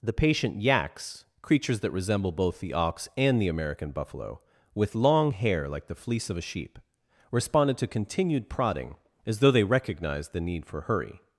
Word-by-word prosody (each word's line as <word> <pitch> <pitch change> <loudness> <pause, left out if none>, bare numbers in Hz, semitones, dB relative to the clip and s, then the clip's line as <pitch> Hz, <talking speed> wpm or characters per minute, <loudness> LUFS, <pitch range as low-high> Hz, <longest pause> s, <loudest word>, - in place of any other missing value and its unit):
The 115 +1 -2
patient 155 -8 +2
yaks, 135 +5 +1 0.2
creatures 130 -7 +2
that - - -1
resemble 95 0 -1
both 90 +1 -1
the - - -8
ox 85 0 -1
and 135 -2 +4
the 100 - +1
American 80 -2 -4
buffalo, - - -9 0.3
with 105 +1 -1
long 150 +6 +5
hair 95 - 0
like 70 0 -8
the - - -9
fleece 115 -2 -4
of 95 - -4
a - - -5
sheep, - - -9 0.5
responded 135 +2 +3
to 125 - -2
continued 125 - -1
prodding 60 -2 -2 0.3
as 110 -1 -3
though 140 0 +9
they 115 -5 +6
recognized 90 - -1
the 90 - -4
need 85 -2 -5
for - - -9
hurry. - - -3
105 Hz, 180 wpm, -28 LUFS, 85-130 Hz, 0.5 s, though